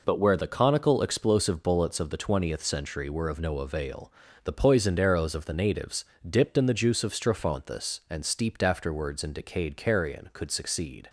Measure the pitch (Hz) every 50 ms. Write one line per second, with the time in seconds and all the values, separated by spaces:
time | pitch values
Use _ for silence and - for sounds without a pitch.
0 | _ - 87 - 101 104 95 85 90 - - - 120 139 143 147 - 147 135 -
1 | - - - - - 113 104 104 - - 90 82 - 90 90 87 85 76 - -
2 | 85 78 80 - - - 101 95 90 82 78 76 - - - 73 78 - - 71
3 | 69 71 73 80 82 80 76 73 80 80 76 69 69 67 - 78 71 65 - -
4 | - - _ - - - - - _ - - - - 135 139 123 101 101 87 85
5 | 95 98 92 85 80 78 - 80 78 - 76 82 98 104 92 - - - - -
6 | - _ _ _ - 87 78 117 143 - _ 143 131 127 120 98 110 117 113 -
7 | - 104 - - - 120 107 - - 87 73 65 - - - - - - - -
8 | _ _ 82 78 73 - - - 117 113 - - 98 92 90 - - 85 76 78
9 | 76 71 73 - - 78 71 - - - - 95 85 76 71 - - 117 110 98
10 | 82 73 69 - - - _ - - 71 - - - - - - 85 69 64 73
11 | - -